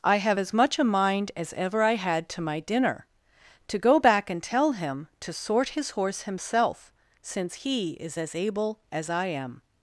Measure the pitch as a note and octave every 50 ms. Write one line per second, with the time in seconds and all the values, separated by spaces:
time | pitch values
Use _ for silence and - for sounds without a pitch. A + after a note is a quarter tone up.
0 | - F3+ G3+ G#3 F#3+ A3 G3+ G3+ F#3+ - - A3 B3+ C#4+ - - C#4+ A3+ G3+ F#3+
1 | G3 G3 G3 G3+ G3+ G3+ - - E3+ - - - F#3 F#3 G#3+ A3 A3 A3 A#3 G#3+
2 | F#3 F#3 E3 D#3+ E3+ - - - E3 D#3 D3+ D#3+ D#3+ - G#3 B3+ C4 F#3 A#2 -
3 | - _ _ _ _ _ _ _ - - - _ _ - - G3 - A#3 C#4+ D#4
4 | C4 B3 G#3+ G3+ G3+ - F#3 E3+ - - A3+ B3+ D4 D#4 C4 G3 E3+ C#3+ C3+ C#3
5 | D3 - _ _ - - D#3+ - - - G#3+ A#3 C4+ - - D#4 C#4+ - - A3
6 | F#3+ F#3+ F#3+ - - G#3 F#3+ F3+ - - - A3+ A#3 - - - - - _ _
7 | _ _ _ _ _ - - G#3 F3+ F3 - - - C4+ C4+ A#3+ F#3+ D#3+ C#3+ -
8 | - E3 - E3+ D#3+ - - E3+ F#3+ G#3+ G3 G#3 G#3+ G#3+ A3 _ _ _ - D#3
9 | D#3+ D#3+ E3+ F3 F#3+ F#3+ D#3+ C#3 C3+ B2 A#2+ C3 _ _ _ _